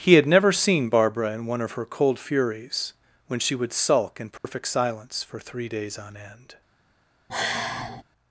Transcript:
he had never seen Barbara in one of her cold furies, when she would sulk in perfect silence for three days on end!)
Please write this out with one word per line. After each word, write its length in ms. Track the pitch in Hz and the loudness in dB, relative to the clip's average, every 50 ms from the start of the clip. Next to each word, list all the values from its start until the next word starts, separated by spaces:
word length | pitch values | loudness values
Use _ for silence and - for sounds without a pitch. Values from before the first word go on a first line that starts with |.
he 140 | - 180 175 | 8 10 8
had 100 | 156 143 | 8 8
never 260 | 143 170 190 196 202 | 8 6 6 6 6
seen 380 | 180 - - 214 185 156 127 113 | 2 2 2 2 2 2 2 2
Barbara 420 | 113 113 110 110 107 117 113 107 | 4 4 4 4 2 -2 -4 -2
in 140 | 107 113 117 | -4 -4 -6
one 160 | 113 120 120 | -6 -4 -4
of 120 | 117 110 - | -4 -6 -6
her 120 | - 113 | -8 -10
cold 320 | - - - 147 139 123 | -10 -2 2 2 2 2
furies, 760 | - - - 143 139 127 117 107 110 117 - - - - - _ _ _ _ _ _ _ | 0 -6 -2 0 0 0 0 -4 -8 -10 -8 -8 -8 -8 -8 _ _ _ _ _ _ _
when 120 | _ 127 120 | _ -6 -4
she 140 | - - 143 | -2 -2 -2
would 180 | 120 123 117 | -2 -4 -4
sulk 480 | - - - - 151 123 104 92 _ - | -2 -2 2 4 2 2 2 -2 _ -12
in 100 | 117 104 | -14 -14
perfect 380 | - - - - - 127 - | -12 -14 -14 -10 -10 -8 -8
silence 540 | - - 131 123 120 113 107 107 - - - | -4 -2 0 -2 -2 -4 -8 -14 -12 -10 -10
for 180 | - _ - 110 | -10 _ -12 -14
three 300 | - - - 123 120 113 | -14 -12 -10 -10 -8 -6
days 300 | 113 107 104 104 - - | -6 -6 -6 -8 -10 -12
on 180 | 104 104 104 | -14 -16 -16
end!) 380 | 104 104 101 104 117 131 - - _ _ _ _ _ _ _ _ _ _ _ _ _ _ _ - 381 392 - - - - - - - - - - - - _ _ _ _ _ | -18 -18 -18 -20 -20 -20 -20 -20 _ _ _ _ _ _ _ _ _ _ _ _ _ _ _ -6 -4 -4 -2 -4 -4 -6 -6 -8 -8 -8 -10 -12 -14 -18 _ _ _ _ _